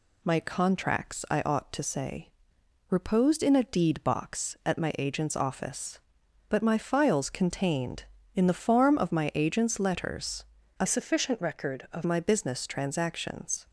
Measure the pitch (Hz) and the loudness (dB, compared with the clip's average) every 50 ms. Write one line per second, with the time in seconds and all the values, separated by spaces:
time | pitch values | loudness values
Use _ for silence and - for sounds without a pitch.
0 | _ _ _ _ _ 180 165 160 - - - - 180 190 190 - - - - - | _ _ _ _ _ 0 0 0 0 -2 0 2 2 2 2 2 0 -2 -2 -2
1 | - - - - - - 139 147 - - 147 135 - - - - 147 - - 143 | -4 -8 -10 -12 -6 -2 -2 -2 0 0 -2 -2 -2 -6 -8 -6 -6 -4 -4 -4
2 | 135 - - - - _ _ _ _ _ _ _ _ _ _ _ _ _ 190 180 | -6 -6 -8 -10 -12 _ _ _ _ _ _ _ _ _ _ _ _ _ -2 -2
3 | - - 208 226 247 294 320 - - 285 277 269 240 _ - 180 170 160 147 147 | 0 2 2 4 4 4 4 4 4 4 4 4 4 _ 2 2 2 2 2 0
4 | _ 127 120 - - - - - - - - _ _ 156 - - 165 151 - - | _ 0 0 0 -4 -10 -8 -8 -8 -8 -10 _ _ -2 -2 0 -2 -4 -2 -2
5 | 139 143 139 - 156 151 - - 139 135 - - - - 135 - - - - - | -4 -4 -2 -2 -4 -4 -2 -2 -4 -4 -4 -6 -8 -8 -8 -10 -12 -12 -14 -18
6 | _ _ _ _ _ _ _ _ _ _ 214 214 226 220 220 220 - - - 277 | _ _ _ _ _ _ _ _ _ _ 0 2 2 2 2 0 0 0 2 4
7 | 302 262 175 139 135 - - - 190 175 - - 196 180 156 135 127 - - - | 4 6 4 2 0 -2 -2 0 0 0 0 0 0 0 0 0 -2 -4 -8 -12
8 | - - - - _ _ _ 190 180 180 175 - - - 226 240 262 285 294 - | -14 -18 -20 -20 _ _ _ 2 2 2 2 2 2 2 4 6 6 6 6 4
9 | 185 175 175 160 151 147 - 151 151 160 - 226 226 226 - - 196 190 175 - | 2 0 0 0 0 0 0 0 0 2 2 0 0 0 0 0 0 0 0 -2
10 | - - - - - - - - - - _ - _ _ _ _ 190 - - 247 | -4 -6 -6 -6 -8 -8 -8 -10 -12 -18 _ -20 _ _ _ _ -2 0 0 -2
11 | - - 320 311 - - 247 - 175 156 - - - 143 131 131 - - - 165 | 0 0 0 0 0 -2 -2 -2 -2 -6 -6 -4 -4 -4 -4 -6 -10 -12 -8 -4
12 | 156 170 170 170 170 - 220 214 - 135 123 - - - - 135 139 139 135 170 | -2 0 0 0 2 2 0 0 0 -4 -6 -6 -8 -8 -6 -4 -4 -4 -2 -2
13 | 170 165 - - - - - - - - - - - _ | -4 -4 -4 -8 -8 -8 -8 -10 -8 -8 -8 -8 -8 _